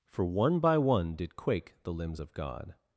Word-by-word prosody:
For 95 - -2
one 110 - +3
by 165 -1 +6
one 110 - +3
did 85 -1 -8
quake - - -3
the 90 - -5
limbs 80 -1 -6
of 75 - -11
God. - - -9
90 Hz, 200 wpm, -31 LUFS, 85-135 Hz, -, by